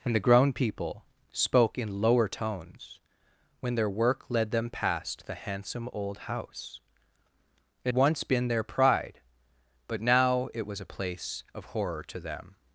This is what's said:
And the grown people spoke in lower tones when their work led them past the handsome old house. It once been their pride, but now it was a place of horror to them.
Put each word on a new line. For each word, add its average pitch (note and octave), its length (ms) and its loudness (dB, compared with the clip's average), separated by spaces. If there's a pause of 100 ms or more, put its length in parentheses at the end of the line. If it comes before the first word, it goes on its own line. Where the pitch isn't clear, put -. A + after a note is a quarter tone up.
And A#2 120 -2
the G#2+ 40 4
grown B2 340 6
people G2+ 520 -4 (260)
spoke - 460 2
in G#2 240 -4
lower A2+ 260 4
tones G2 720 -8 (600)
when B2 160 -4
their A2 140 2
work A2+ 400 0
led A2+ 220 0
them A2+ 180 0
past - 580 -4
the F#2+ 80 -6
handsome G#2 580 -8
old G2+ 260 -4
house. - 600 -8 (1040)
It B2 100 0
once C3+ 300 4
been B2 260 0
their A#2 140 0
pride, B2+ 580 2 (680)
but A2+ 140 -4
now B2+ 520 2
it A2+ 140 -4
was G2 140 -8
a F#2 40 -8
place - 600 -6 (100)
of G#2 120 -10
horror F2+ 420 -4
to F#2 120 -10
them. D#2+ 360 -10 (180)